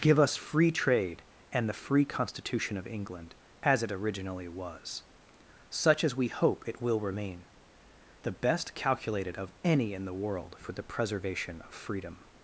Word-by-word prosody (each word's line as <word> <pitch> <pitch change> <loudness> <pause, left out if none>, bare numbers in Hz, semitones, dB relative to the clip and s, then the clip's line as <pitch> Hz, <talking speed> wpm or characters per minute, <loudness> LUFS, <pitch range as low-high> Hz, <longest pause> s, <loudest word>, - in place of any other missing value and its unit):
'Give 155 -1 +8
us 145 -3 +7
free 165 +2 +4
trade 110 - +2 0.3
and 120 -3 +2
the 105 - -1
free 140 +6 +3
Constitution 100 - -2
of 95 - -9
England 90 -7 -9 0.3
as 135 -4 +6
it 115 - -2
originally 95 -3 -4
was, 90 -1 -8 0.7
such 155 0 +5
as 135 -5 +1
we 130 -2 +2
hope - - +2
it - - -6
will 115 -3 +1
remain, 95 -3 -5 0.8
the - - -2
best - - 0
calculated 95 -5 -1
of 95 -1 -7
any 140 - +4
in 95 0 -6
the 90 - -7
world 95 -2 -4
for - - -9
the - - -7
preservation 95 -6 -3
of - - -17
freedom.'" 95 -1 -8
105 Hz, 165 wpm, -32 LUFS, 95-125 Hz, 0.8 s, Give